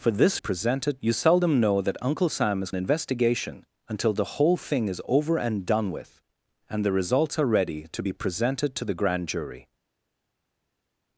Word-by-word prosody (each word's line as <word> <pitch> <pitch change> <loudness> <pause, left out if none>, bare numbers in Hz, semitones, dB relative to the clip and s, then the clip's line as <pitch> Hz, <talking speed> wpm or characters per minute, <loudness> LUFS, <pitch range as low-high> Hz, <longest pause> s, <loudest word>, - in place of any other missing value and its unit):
For 120 - +2
this 125 - +3
presented 130 - -1
you 115 - +1
seldom 160 +3 +4
know 100 -3 +3
that 95 +5 -4
Uncle 155 +6 +1
Sam 100 -8 0
is 95 - -7
investigation 120 - -1 0.2
until 110 0 0
the - - -3
whole 165 +5 +5
thing 130 -11 -2
is 95 - -5
over 150 +5 +2
and 110 -6 -2
done 110 -1 +1
with - - -11 0.5
and 105 0 -2
the 100 - +2
results 130 - +1
are 120 -7 +3
ready 80 -4 -1
to - - -5
be 95 - -3
presented 125 - -2
to - - -3
the 100 - -2
grand 90 -2 -1
jury. 65 -2 -6
115 Hz, 170 wpm, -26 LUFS, 95-140 Hz, 0.5 s, whole